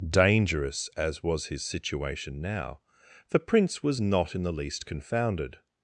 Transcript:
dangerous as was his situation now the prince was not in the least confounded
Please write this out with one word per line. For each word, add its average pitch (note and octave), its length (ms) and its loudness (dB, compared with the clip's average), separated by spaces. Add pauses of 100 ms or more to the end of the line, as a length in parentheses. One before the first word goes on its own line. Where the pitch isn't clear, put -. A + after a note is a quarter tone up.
dangerous F#2 880 4
as D#2 240 -2
was E2 260 -2
his D2 160 -8
situation C#2 800 -6
now D#2+ 380 -6 (500)
the F3 100 4
prince - 440 2
was C#3 180 0
not G2 340 2
in F#2 100 -2
the F2 80 0
least D2 340 -6
confounded E2+ 720 -4 (260)